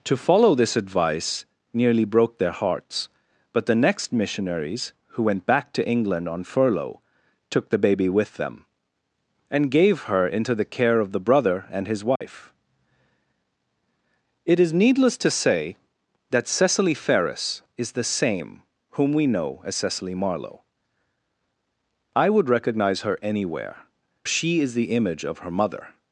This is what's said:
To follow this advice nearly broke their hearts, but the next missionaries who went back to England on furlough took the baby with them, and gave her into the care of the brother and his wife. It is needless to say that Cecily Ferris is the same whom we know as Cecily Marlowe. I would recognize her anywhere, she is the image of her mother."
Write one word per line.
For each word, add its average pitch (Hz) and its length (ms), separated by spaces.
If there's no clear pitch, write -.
To 135 120
follow 196 380
this 120 200
advice 87 680
nearly 117 320
broke 113 340
their 90 120
hearts, - 580
but 117 140
the 113 80
next 151 360
missionaries 92 800
who 120 100
went 101 220
back 131 280
to - 140
England 101 400
on 85 160
furlough 87 580
took - 200
the 113 80
baby 98 320
with 98 280
them, 65 280
and 147 180
gave 165 340
her 95 240
into 110 280
the 104 100
care 117 340
of 98 120
the 101 80
brother 98 500
and 98 180
his 104 160
wife. - 480
It 170 160
is 170 140
needless 247 440
to - 120
say 90 480
that 120 160
Cecily 185 480
Ferris - 680
is 120 140
the 123 120
same 87 600
whom 143 220
we 151 140
know 82 360
as 98 120
Cecily 92 400
Marlowe. 90 480
I 151 140
would 208 200
recognize 110 520
her 101 200
anywhere, 85 600
she 165 340
is 127 140
the 117 160
image 92 340
of 78 140
her 90 120
mother." 98 440